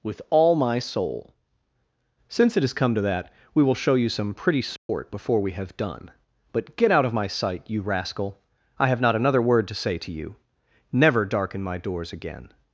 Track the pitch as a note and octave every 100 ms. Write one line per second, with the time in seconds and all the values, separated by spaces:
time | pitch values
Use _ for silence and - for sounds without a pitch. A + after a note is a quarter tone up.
0 | G#2+ G2+ - D#3 E3 E3 B2 A#2+ - A2
1 | F2 A#1+ - _ _ _ _ _ _ _
2 | _ _ _ - A#3+ G#3 C3+ - B2+ G#2+
3 | G2+ F2+ - _ _ D#3 C3+ C3+ - C3
4 | A#2 - G#2 G2+ - C#3+ - - - F2
5 | - G2+ - A2 G2 F2 F#2+ - G#2 B1+
6 | - _ _ _ _ A#2 - - A3+ E3
7 | B2+ A2+ G2+ - G2+ F2+ - G#2+ G2 F#2+
8 | F#2+ - G2+ - _ _ _ _ C3 B2
9 | B2 A2+ C3+ C3+ A#2 A#2+ F#2+ G#2 A2 F2
10 | - D#2 D#2 - _ _ _ _ _ B2+
11 | D#3 A#2+ G2+ A2 F#2+ G2 F#2+ F2+ G2 F2+
12 | E2+ E2 E2 C#2 - _ _